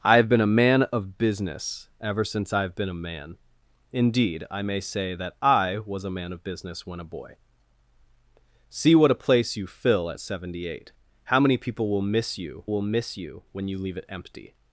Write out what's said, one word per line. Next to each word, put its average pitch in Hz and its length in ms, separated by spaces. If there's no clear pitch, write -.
"I 110 120
have 117 140
been 117 120
a 107 60
man 123 360
of 98 360
business, 98 680
ever 107 240
since 104 260
I 101 120
have 90 120
been 98 140
a 87 140
man. 82 340
Indeed, 117 560
I 101 140
may 101 160
say 95 340
that 90 300
I 104 340
was 101 260
a 98 80
man 90 220
of 87 100
business 87 440
when 90 120
a 82 120
boy." - 240
"See - 280
what 151 160
a - 140
place 123 300
you 98 120
fill 92 420
at 73 100
seventy 87 460
eight. 82 260
How 127 140
many 135 160
people 117 320
will 101 140
miss 104 340
you 82 320
will 104 140
miss 110 340
you 82 360
when 98 160
you 95 100
leave 95 200
it 80 100
empty!" - 480